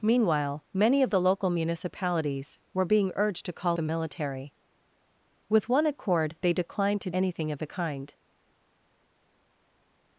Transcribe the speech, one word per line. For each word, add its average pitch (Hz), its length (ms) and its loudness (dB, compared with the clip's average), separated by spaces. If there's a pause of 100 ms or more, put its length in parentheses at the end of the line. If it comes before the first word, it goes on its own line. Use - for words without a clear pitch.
Meanwhile, 165 720 2
many 240 300 4
of 226 80 0
the 190 100 2
local 185 300 2
municipalities 165 1080 -2 (140)
were 185 120 0
being 196 300 2
urged 208 300 -2
to - 80 -6
call 170 260 0
the 170 80 0
military. 151 680 -4 (960)
With 214 200 2
one 285 180 4
accord 170 560 0
they 175 100 4
declined 202 480 0
to 180 100 -4
anything 175 420 -2
of 143 80 -6
the 151 80 -4
kind. 147 480 -6 (2000)